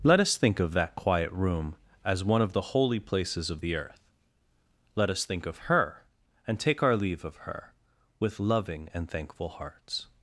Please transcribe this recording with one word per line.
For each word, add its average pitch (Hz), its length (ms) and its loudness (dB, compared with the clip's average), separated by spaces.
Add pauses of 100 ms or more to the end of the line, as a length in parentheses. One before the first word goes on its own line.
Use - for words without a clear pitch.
Let 165 160 8
us 202 160 2
think 107 260 2
of 85 120 2
that 85 240 0
quiet 87 340 2
room 85 460 -2 (300)
as 95 180 0
one 110 160 4
of 101 140 0
the 98 180 -2
holy 127 280 2
places 87 500 -4
of 82 100 -6
the 85 180 -2
earth; 73 240 -8 (960)
let 104 140 2
us 95 160 -2
think 87 220 -6
of 82 100 -8 (140)
her, 123 340 2 (420)
and 113 120 -2
take 151 240 0
our 127 120 4
leave 95 300 -2
of 80 120 -10
her, - 360 -12 (460)
with 110 200 -2
loving 98 540 0
and 85 160 -4
thankful 82 440 -6
hearts. - 580 -12 (140)